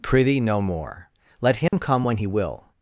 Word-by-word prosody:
"Prithee, 130 +1 +3
no 105 -3 +1
more; 85 -6 -7 0.3
let 125 +1 +4
him 170 +5 +1
come 130 -7 +1
when 120 -2 0
he 105 -1 -3
will. 100 -2 -4
120 Hz, 190 wpm, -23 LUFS, 100-130 Hz, 0.3 s, let